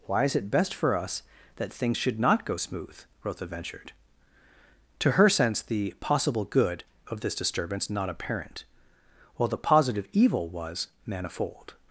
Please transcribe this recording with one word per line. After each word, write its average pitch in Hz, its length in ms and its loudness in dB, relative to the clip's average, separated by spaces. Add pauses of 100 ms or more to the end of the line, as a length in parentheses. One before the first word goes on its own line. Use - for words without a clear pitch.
"Why 101 180 2
is 139 120 0
it 104 160 -2
best 165 220 2
for 127 220 0
us 92 280 -6 (340)
that 98 140 -6
things 120 260 -2
should 113 240 -2
not 156 260 2
go 87 120 -4
smooth?" - 440 -8 (240)
Rotha 92 240 -6
ventured. - 460 -10 (1080)
To 135 120 4
her 196 160 8
sense 117 340 2
the 104 380 -2
possible 120 440 0
good 92 400 2 (240)
of 80 120 -6
this 80 140 -4
disturbance 92 540 -4
not 101 200 -2
apparent, - 560 -6 (720)
while 117 120 2
the 110 80 0
positive 127 560 4
evil 160 360 4
was 82 400 -8 (160)
manifold. 90 720 -6 (160)